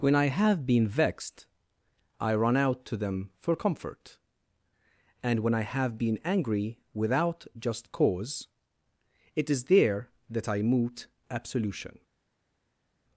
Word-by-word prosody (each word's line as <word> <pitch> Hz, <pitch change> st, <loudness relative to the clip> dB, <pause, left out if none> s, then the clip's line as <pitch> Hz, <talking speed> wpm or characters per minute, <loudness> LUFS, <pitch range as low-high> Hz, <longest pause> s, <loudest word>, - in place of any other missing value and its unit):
When 140 Hz, 0 st, +5 dB
I 145 Hz, 0 st, +5 dB
have 195 Hz, 0 st, +3 dB
been 120 Hz, -3 st, +4 dB
vexed 100 Hz, -, -1 dB, 0.7 s
I 110 Hz, 0 st, +1 dB
run 115 Hz, +4 st, +3 dB
out 130 Hz, -2 st, +1 dB
to 115 Hz, -, -5 dB
them 100 Hz, -2 st, -4 dB
for 170 Hz, -, +1 dB
comfort, 170 Hz, -1 st, -4 dB, 1.0 s
and 120 Hz, -2 st, +1 dB
when 115 Hz, +1 st, +2 dB
I 110 Hz, -1 st, +1 dB
have 125 Hz, +1 st, -2 dB
been 115 Hz, -2 st, 0 dB
angry 115 Hz, -, -1 dB
without 135 Hz, +11 st, 0 dB
just 115 Hz, 0 st, -5 dB
cause, 105 Hz, +10 st, 0 dB, 0.9 s
it 150 Hz, -1 st, -1 dB
is 135 Hz, -4 st, +1 dB
there 125 Hz, -, +5 dB, 0.2 s
that 115 Hz, -1 st, -4 dB
I 105 Hz, -1 st, 0 dB
moot 120 Hz, +1 st, +1 dB, 0.2 s
absolution. 115 Hz, -4 st, -4 dB
120 Hz, 130 wpm, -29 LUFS, 110-140 Hz, 1.0 s, When